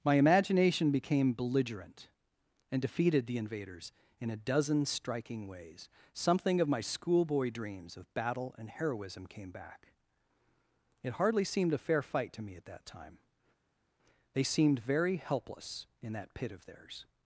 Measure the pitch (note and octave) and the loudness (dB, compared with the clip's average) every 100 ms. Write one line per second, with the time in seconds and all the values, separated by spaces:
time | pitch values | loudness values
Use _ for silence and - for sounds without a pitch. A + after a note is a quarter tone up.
0 | D3 C#3+ D3 F#3 G3 F#3 F3+ - D#3 C#3 | 6 6 8 8 6 6 6 4 2 2
1 | - C#3+ C3+ A#2 B2 C3+ B2 G#2 F2 - | 2 2 4 2 2 2 2 -4 -10 -18
2 | - _ _ _ _ _ _ C3 B2+ - | -20 _ _ _ _ _ _ -4 -2 2
3 | F3 D3+ A#2 A#2+ G#2+ G#2+ G2 F2 - _ | 4 4 0 -4 -4 -6 -10 -12 -16 _
4 | _ _ A#2 A2 G#2+ C#3 D3 D3+ C#3+ - | _ _ -8 -6 0 0 2 0 0 -4
5 | - A#2+ - A#2 G2 F2+ E2 F2 - _ | -6 -8 -8 -10 -10 -12 -14 -18 -20 _
6 | _ - - F3+ F#3+ F3+ D3+ B2+ G#2 - | _ -2 2 2 2 2 4 2 -2 -6
7 | - F3 E3 C#3+ B2+ A2+ G#2 F#2+ F2 - | 2 2 4 0 0 -4 -8 -10 -12 -16
8 | F2+ - A#2 B2 B2+ - G#2+ - D#3+ A2+ | -8 -4 -2 -4 -8 -10 -14 -4 -4 -4
9 | G2 - F#2+ - F#2+ F#2+ E2 - _ _ | -6 -10 -14 -12 -12 -12 -14 -18 _ _
10 | _ _ _ _ _ _ _ _ _ _ | _ _ _ _ _ _ _ _ _ _
11 | C3 G#2+ G3 A3 F#3+ - F3 D3 - D#3 | -10 0 2 2 0 0 0 0 2 0
12 | - C#3+ A#2 - G#2 F2 - F#2 - F2 | 0 -4 -4 -8 -10 -12 -14 -16 -16 -16
13 | D#2+ F#2+ _ _ _ _ _ _ _ _ | -18 -20 _ _ _ _ _ _ _ _
14 | _ _ _ C3+ C3 - D3+ C3 A2 C#3+ | _ _ _ -2 0 4 4 4 0 0
15 | F3+ F3+ - C3 - - - - - _ | 0 -2 -2 -4 -4 -16 -14 -14 -16 _
16 | A#2 A2 F#2 - A#2 F#2 - E2+ E2 - | -10 -8 -10 -10 -10 -10 -18 -20 -18 -18
17 | - _ | -18 _